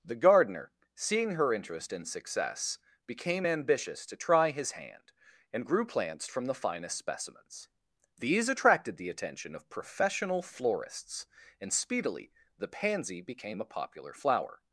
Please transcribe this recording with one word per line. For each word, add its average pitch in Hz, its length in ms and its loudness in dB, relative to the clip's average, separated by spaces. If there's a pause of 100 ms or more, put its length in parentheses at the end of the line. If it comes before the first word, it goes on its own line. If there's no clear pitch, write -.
The 120 120 -6
gardener, 120 560 8 (240)
seeing 220 360 0
her 151 220 4
interest 92 400 -4
and 87 140 -8
success, - 720 -4 (260)
became 175 420 -2
ambitious 143 600 0
to - 100 -12
try 160 340 6
his 139 220 -6
hand, - 400 -16 (400)
and 120 120 -2
grew 208 200 2
plants 87 420 -4
from 123 180 -4
the 131 100 -2
finest 87 420 -4
specimens. - 720 -10 (480)
These 202 320 2
attracted 247 480 4
the 90 120 -6
attention 78 460 -8
of - 140 -14
professional 190 760 -2
florists, - 840 -4 (340)
and 98 120 -6
speedily 113 580 -2 (260)
the - 100 -4
Pansy 170 540 -4
became 104 400 -10
a - 40 -4
popular 69 480 -10
flower. 123 480 0 (120)